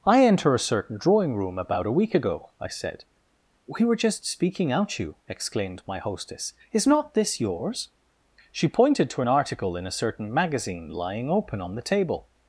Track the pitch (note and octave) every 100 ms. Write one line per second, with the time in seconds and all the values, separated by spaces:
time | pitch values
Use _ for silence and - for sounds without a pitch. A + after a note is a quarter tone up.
0 | - B3 B3 F#3+ D3+ B2 - A2 - G#2+
1 | E3 G#3+ E3+ G#2+ F#2+ F#2 F2 F#2 F#2 C#3+
2 | A3 E3+ G#2+ D#2+ - _ - - E2+ -
3 | _ _ _ _ _ _ - D3 A#3 A3+
4 | A3+ - - - F3+ F#3 E3 C3 G3+ -
5 | E2 - - F#2 - A2+ F#2+ F#2 - F#2+
6 | G#2+ F#2 - F#2+ - _ _ A3 C4+ D4+
7 | D4 A3 G#3 - G#2 F2 D#3 B3+ - _
8 | _ _ _ _ _ - C4+ - C4 C#4+
9 | D#3 - A#2+ C#3 C3+ - G2 F2 F#2 -
10 | A#2 - G#2 C3 F3 C3+ G#2+ F2 D#2 D#2+
11 | F2 G#2+ B2+ G3 G#3+ G#2 F2+ G#2+ - G3+
12 | F3 - _ _